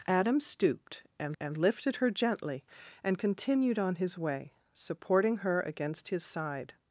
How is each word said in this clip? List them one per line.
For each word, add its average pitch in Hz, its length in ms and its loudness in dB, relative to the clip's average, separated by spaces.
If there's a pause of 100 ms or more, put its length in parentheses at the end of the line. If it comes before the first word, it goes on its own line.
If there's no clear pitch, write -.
Adam 208 320 4
stooped - 640 0 (160)
and 151 200 -4
and 151 180 -4
lifted 208 380 2
her 247 160 2
gently 151 520 -2 (380)
and 190 160 0
continued 240 640 2
on 185 160 0
his 180 220 -4
way, 139 340 -4 (200)
supporting 196 680 2
her 180 240 0
against 156 480 -6
his 175 140 -4
side. 143 500 -6 (160)